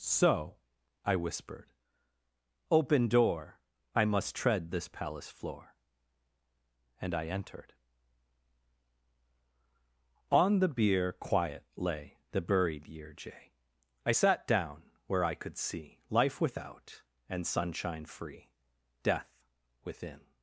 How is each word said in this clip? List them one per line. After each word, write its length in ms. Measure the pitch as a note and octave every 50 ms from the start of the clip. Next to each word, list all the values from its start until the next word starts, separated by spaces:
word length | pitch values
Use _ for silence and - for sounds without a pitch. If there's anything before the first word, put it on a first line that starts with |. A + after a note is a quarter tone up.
| -
So," 540 | - - - F3+ E3+ A#2+ E2+ D2+ E2+ - _ _ _ _ _ _ _ _ _ _
I 100 | G#2 G2
whispered," 580 | F2 E2+ E2+ - - - - D#2 D2 - _ _ _ _ _ _ _ _ _ _ _ _ _ _ _ _ _ _ _ _ _
open 360 | F3 D#3+ D3+ - D3+ C3 A#2+
door, 540 | G#2+ A#2 A#2+ A#2+ G#2+ F2 D#2+ D#2 F2 - _ _ _ _ _ _ _ _
I 100 | A#2 G#2+
must 320 | G#2+ G#2 G2+ - - -
tread 360 | - - B2+ A2 F#2 E2 E2
this 160 | F2+ F2 -
palace 420 | - - - F2 D2+ D2+ D2+ - -
floor:" 460 | - - - D#2+ C#2+ - - - _ _ _ _ _ _ _ _ _ _ _ _ _ _ _ _ _ _ _ _ _ _ _ _ _ _
And 140 | G#2 F2+ F2
I 140 | D#2+ D#2+
entered. 480 | D#2+ F2+ G2 G2 - - - - - _ _ _ _ _ _ _ _ _ _ _ _ _ _ _ _ _ _ _ _ _ _ _ _ _ _ _ _ _ _ _ _ _ _ _ _ _ _ _ _ _ _ _ _ _ _ _ _ _ _ _ _
On 260 | C#3+ D3 F3+ G3+ G#3
the 100 | F#3+ F#3
bier 460 | F3 B2+ B2 A2 G#2 F#2+ F#2 F2+ F2+ -
Quiet 540 | _ - - G#2+ F#2 E2+ D#2+ D2 - _ _ _
lay 420 | - F2+ F2+ D#2 D2 D2 - - _ _ _
the 100 | - G2
buried 460 | E2+ F2 G2+ F#2+ F2+ E2+ D#2 C#2+ -
year; 260 | - D#2+ D#2+ D2+ D2+ D2+
jay 400 | - - - - - - _ _ _ _ _ _ _ _ _ _ _ _
I 100 | B2
sat 360 | A#2 - - G3 F#3 - -
down 460 | - A#2+ G2 E2+ D2+ D2 D#2 - - _ _ _
where 180 | - G2 F#2 F2
I 100 | E2 E2+
could 220 | - - F2+ -
see 440 | - - - - E2+ - - - _ _ _
Life 320 | A2 A2+ C3 C#3+ - -
without, 640 | F3 C3+ - - - - - - _ - - - _ _ _ _ _ _
and 160 | F#2+ F#2 F2
sunshine 600 | - - G2 E2+ F2 D#2+ - - F2+ E2 D#2+ D#2
free, 480 | - - - E2+ D2+ D2+ E2+ - _ _ _ _ _ _ _ _ _ _ _
Death 460 | _ G#2+ F2+ - - _ _ _ _ _ _ _ _ _ _ _
within. 460 | _ - D#2+ - - D#2+ C#2+ - - _ _ _